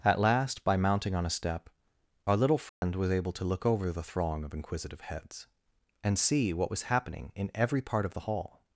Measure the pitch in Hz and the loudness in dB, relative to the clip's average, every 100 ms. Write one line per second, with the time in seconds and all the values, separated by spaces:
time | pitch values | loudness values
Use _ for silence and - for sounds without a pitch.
0 | 104 98 107 123 131 - - 95 98 101 | 4 4 4 4 0 -2 0 2 4 2
1 | 101 92 85 - 87 82 - _ _ _ | 0 -2 -2 -2 -2 -4 -8 _ _ _
2 | _ _ - 101 135 151 - _ 90 92 | _ _ 0 2 4 2 -2 _ -2 0
3 | 95 92 90 - 92 92 120 110 92 82 | 2 2 0 -2 -2 2 2 2 0 -4
4 | 80 92 82 78 73 78 - 82 - - | -4 -2 0 0 -4 -8 -6 -6 -8 -12
5 | - 78 - - - _ _ _ _ _ | -10 -10 -10 -18 -18 _ _ _ _ _
6 | 104 101 - 147 107 82 90 104 - 123 | 0 0 2 2 2 0 -2 -2 0 -2
7 | - - 58 - 98 - 120 139 - 110 | -2 -10 -10 -6 -4 0 2 0 0 0
8 | 98 - - 104 85 - _ | 0 -4 -4 -4 -6 -14 _